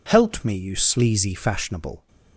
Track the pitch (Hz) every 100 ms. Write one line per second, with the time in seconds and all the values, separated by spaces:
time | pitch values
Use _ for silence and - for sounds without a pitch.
0 | - 220 226 - 117 95 95 92 - 123
1 | 120 107 95 92 117 104 - 87 69 -
2 | _ _ _